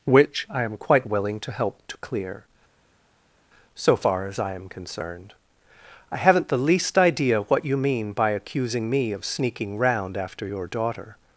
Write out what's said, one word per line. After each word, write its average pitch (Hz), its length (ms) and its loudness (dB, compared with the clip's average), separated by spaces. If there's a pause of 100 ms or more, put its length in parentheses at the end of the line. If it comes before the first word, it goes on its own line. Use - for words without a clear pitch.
"Which 139 440 6
I 127 140 -4
am 107 140 -4
quite - 280 2
willing 104 360 -2
to - 100 -8
help - 260 -4 (100)
to - 100 -10
clear, 98 460 -6 (1300)
so - 220 4
far 95 300 0
as 98 120 -8
I 98 160 -4
am 92 140 -12
concerned. 90 680 -10 (800)
I - 40 -8
haven't 180 320 4
the 131 160 2
least 175 320 0
idea 139 460 4
what 135 220 0
you 139 120 0
mean 127 360 -2
by 110 180 0
accusing 113 580 -4
me 123 220 0
of 98 140 -6
sneaking 113 540 -4
round 107 380 0
after 95 320 -6
your 95 220 -6
daughter. 113 520 -6 (180)